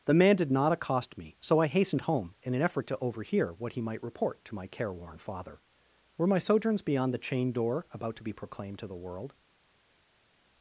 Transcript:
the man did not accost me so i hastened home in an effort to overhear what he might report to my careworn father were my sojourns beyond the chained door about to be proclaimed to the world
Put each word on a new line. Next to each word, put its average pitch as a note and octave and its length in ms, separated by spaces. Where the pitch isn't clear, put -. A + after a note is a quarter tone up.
the C#3+ 100
man F#3 200
did E3 140
not C3+ 220
accost C3 440
me D#2 240
so D#3+ 200
i D#3+ 80
hastened D3 340
home G#2+ 400
in B2+ 140
an B2+ 60
effort D3+ 260
to C3+ 100
overhear A#2 560
what A2+ 200
he B2 80
might A2+ 200
report - 440
to - 100
my F#2+ 100
careworn F2 540
father F2+ 420
were E3 80
my F#3+ 140
sojourns G#3+ 420
beyond C3 320
the B2 60
chained B2+ 340
door A#2+ 380
about A2+ 240
to - 80
be G#2+ 100
proclaimed G2+ 460
to A2+ 80
the F#2+ 80
world F2+ 400